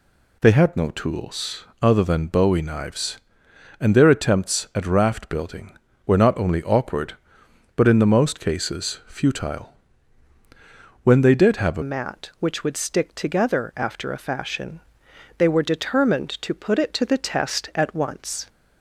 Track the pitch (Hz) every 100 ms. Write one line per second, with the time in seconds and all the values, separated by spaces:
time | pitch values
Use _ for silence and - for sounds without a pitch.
0 | _ _ _ _ 117 110 170 - 78 -
1 | 80 - - - - - - _ 117 110
2 | 90 82 80 90 95 90 78 73 71 -
3 | - - _ _ _ _ - - 110 107
4 | 156 135 - 95 92 - - 107 90 92
5 | 110 110 - 78 80 - 92 _ _ _
6 | - 95 117 - 95 85 - 113 - 73
7 | 76 - _ _ _ _ _ - 120 113
8 | 107 107 147 - - 78 - - - -
9 | _ - 143 - 76 78 - _ _ _
10 | _ _ _ _ _ - _ - - _
11 | - 127 131 131 208 220 92 - 139 135
12 | 120 - - _ 165 - 156 143 - 175
13 | - - 160 180 240 143 117 - 127 -
14 | 131 131 - 135 - - 127 160 _ _
15 | _ - - _ 170 160 156 156 - 262
16 | 269 143 143 - - 180 - 220 302 -
17 | 240 269 - - 147 - - - 156 160
18 | 139 - - - - _ _ _